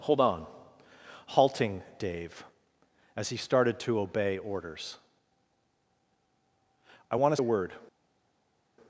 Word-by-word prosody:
Hold 150 -1 +3
on," 90 - +3 0.8
halting 115 -9 +3 0.2
Dave, 85 -2 -7 0.7
as - - -4
he - - -5
started 125 -3 +3
to 115 -3 0
obey 100 0 -1
orders. 90 -7 -8 2.1
"I - - +1
want 145 +2 +5
to 140 - +2
a 135 - +2
word. 110 -7 -1
105 Hz, 100 wpm, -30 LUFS, 90-130 Hz, 2.1 s, want